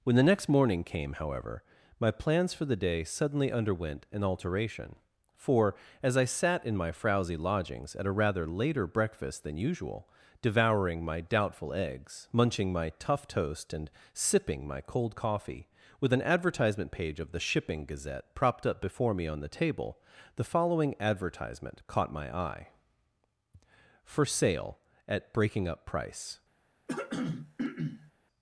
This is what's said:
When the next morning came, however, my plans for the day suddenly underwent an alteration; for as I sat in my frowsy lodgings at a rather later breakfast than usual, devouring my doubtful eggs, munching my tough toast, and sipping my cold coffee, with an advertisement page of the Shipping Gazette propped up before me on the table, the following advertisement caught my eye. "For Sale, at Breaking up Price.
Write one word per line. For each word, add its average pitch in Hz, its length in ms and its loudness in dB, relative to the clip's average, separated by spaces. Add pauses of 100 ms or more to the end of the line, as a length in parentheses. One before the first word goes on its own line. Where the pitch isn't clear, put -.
When 120 120 6
the 127 80 10
next 190 260 6
morning 127 340 6
came, 71 300 -4
however, 60 500 -6 (360)
my 113 100 4
plans 170 460 0
for 156 100 -2
the 131 100 2
day 85 280 0
suddenly 143 480 0
underwent 90 600 -2
an 104 120 -2
alteration; 95 720 -2 (400)
for 113 400 4 (260)
as 131 160 2
I 127 80 4
sat - 400 0
in 113 100 0
my 85 160 0
frowsy 95 460 0
lodgings 80 580 -2
at 92 120 -2
a 98 100 2
rather 98 300 2
later 107 400 0
breakfast 104 560 -2
than 76 180 -4
usual, 98 480 -4 (320)
devouring 104 640 2
my 82 160 -2
doubtful 95 500 0
eggs, 71 600 -6
munching 117 420 2
my 82 160 0
tough - 380 -4
toast, 78 460 -4
and 78 180 -6 (200)
sipping 73 560 0
my 69 140 -6
cold 120 340 -4
coffee, - 520 -6 (320)
with 131 140 4
an 127 100 4
advertisement 143 680 2
page 80 280 -4
of 76 120 -8
the 87 80 -4
Shipping 80 460 -2
Gazette 67 480 -10
propped - 320 0
up - 160 -2
before 110 320 0
me 87 140 -2
on 78 140 -4
the 76 140 -10
table, 127 460 -4 (340)
the - 140 -4
following 170 500 0
advertisement 90 880 -4
caught - 260 -2
my 73 240 -8
eye. 78 340 -6 (1300)
"For - 220 2
Sale, 82 540 0 (280)
at - 240 -4
Breaking 104 360 2
up - 180 -6
Price. - 540 -8 (2000)